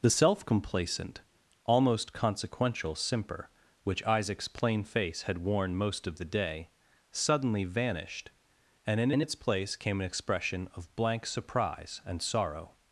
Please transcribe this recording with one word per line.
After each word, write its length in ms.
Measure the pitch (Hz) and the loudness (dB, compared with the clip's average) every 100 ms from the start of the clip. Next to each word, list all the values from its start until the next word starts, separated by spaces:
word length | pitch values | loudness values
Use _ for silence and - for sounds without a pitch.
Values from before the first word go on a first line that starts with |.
The 80 | 120 | 6
self 380 | - 156 202 | 6 6 4
complacent, 760 | - 107 - 95 85 - 87 - _ _ _ _ | 2 0 2 -2 -2 -4 -6 -12 _ _ _ _
almost 480 | - 120 131 113 - | 2 6 6 2 -2
consequential, 800 | - 113 98 - - 123 113 80 | 0 0 0 -8 0 0 0 -6
simper 540 | 78 - 120 101 85 - _ _ _ | -4 -2 -2 -4 -10 -12 _ _ _
which 220 | 101 92 | -4 -2
Isaac's 420 | - 110 98 98 - | 2 2 2 -4 -6
plain 380 | - 120 107 | -2 0 2
face 380 | 104 117 90 - | 0 0 0 -2
had 160 | - 87 | -4 -2
worn 360 | 90 101 95 | 0 0 2
most 320 | 92 101 - 92 | 0 0 -2 -6
of 100 | 80 | -6
the 80 | |
day 440 | 80 104 90 78 82 _ _ _ _ | -4 -2 -2 -4 -10 _ _ _ _
suddenly 540 | - - 151 131 107 | -4 2 2 2 2
vanished, 680 | 92 98 123 85 - - - _ _ _ _ _ - | 0 0 0 -2 -6 -12 -14 _ _ _ _ _ -2
and 140 | 107 | 2
in 100 | 120 | 4
in 100 | 139 | 2
its 160 | 156 - | 0 -2
place 400 | - 98 98 - | 0 0 0 -4
came 240 | 107 98 | -2 0
an 60 | 92 | -2
expression 640 | - - 92 - 90 92 - | -4 -2 -2 -2 -4 -8 -10
of 180 | 87 - | -10 -2
blank 300 | 113 113 - | 0 0 -4
surprise 760 | - - 127 95 - 80 - - | -8 -2 -2 0 -4 -12 -12 -8
and 160 | 87 | -6
sorrow. 560 | - 113 90 76 85 _ _ | -2 0 -2 -4 -14 _ _